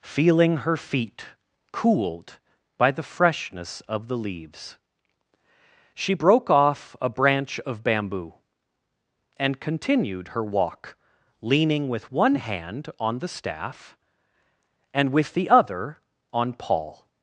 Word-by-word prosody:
Feeling 165 +2 +4
her 165 +3 0
feet 130 -7 -5 0.5
cooled 180 - -1 0.4
by 125 +2 +5
the 160 +3 -7
freshness 140 - -1
of 110 +1 -7
the 125 0 -3
leaves, 85 -9 -10 1.2
she 195 - -1
broke 200 +7 +5
off 145 -1 +3
a 125 - 0
branch 135 +3 +2
of 120 -6 -8
bamboo, 100 -7 -2 1.0
and 135 -1 -1
continued 155 - -2
her 115 -1 -4
walk, 100 -1 -3 0.4
leaning 145 +3 +2
with 120 +2 -6
one 260 - +4
hand 105 - -7
on 110 +2 -2
the 180 - -6
staff, - - -9 1.0
and 140 -1 +2
with 150 +1 +1
the 180 +3 -1
other 225 - +4 0.3
on 120 +1 -1
Paul. 80 -9 -4
135 Hz, 120 wpm, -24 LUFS, 110-160 Hz, 1.2 s, by